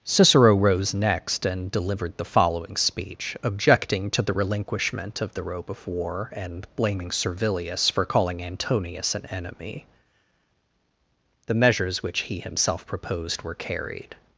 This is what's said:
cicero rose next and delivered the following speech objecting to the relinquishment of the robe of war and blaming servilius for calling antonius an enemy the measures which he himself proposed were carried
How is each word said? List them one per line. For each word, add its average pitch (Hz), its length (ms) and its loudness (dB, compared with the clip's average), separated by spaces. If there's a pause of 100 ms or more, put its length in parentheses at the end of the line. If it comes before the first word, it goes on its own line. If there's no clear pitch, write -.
cicero 123 520 8
rose 98 380 4
next 101 520 0
and 92 260 -2
delivered 92 460 -4
the - 80 -4
following 85 500 2
speech - 680 -4
objecting 104 640 2
to - 120 0
the 101 120 0
relinquishment 101 880 -4
of 107 120 -4
the 90 100 -6
robe 87 260 -8
of - 180 -10
war 87 460 -4
and 92 420 -10
blaming 98 360 0
servilius 92 760 -2
for 95 160 0
calling 90 360 2
antonius 90 760 -2
an 95 120 -6
enemy - 580 -10 (1600)
the 113 80 0
measures 110 460 4
which 90 200 -4
he - 180 -6
himself - 480 -2
proposed 85 560 -6
were 85 120 -8
carried - 600 -8 (240)